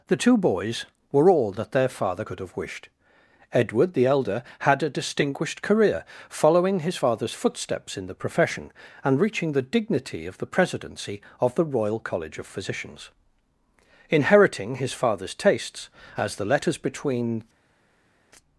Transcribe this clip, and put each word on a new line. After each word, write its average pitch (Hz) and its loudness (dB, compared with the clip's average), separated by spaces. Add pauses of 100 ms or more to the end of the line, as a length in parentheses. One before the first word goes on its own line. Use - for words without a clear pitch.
The 180 2
two 247 4
boys 113 0 (260)
were 147 6
all 135 4
that 101 -6
their 131 2
father 101 -2
could 92 -10
have 95 -10
wished. - -8 (640)
Edward, 117 2
the 123 4
elder, 127 0 (180)
had 139 4
a 156 -2
distinguished - -4
career, 202 2 (240)
following 175 4
his 170 -4
father's 117 -2
footsteps - -6
in 95 -8
the 95 -12
profession - -2 (320)
and 135 4
reaching 180 0
the 139 2
dignity 131 -2
of 92 -12
the 123 -8
Presidency - -2 (180)
of 123 2
the 175 2
Royal 113 -2
College 80 -8
of - -14
Physicians. - -10 (1000)
Inheriting 147 4
his 131 -6
father's 98 -2
tastes, - -2 (280)
as 107 -4
the 101 -4
letters 147 0
between 120 -4 (1160)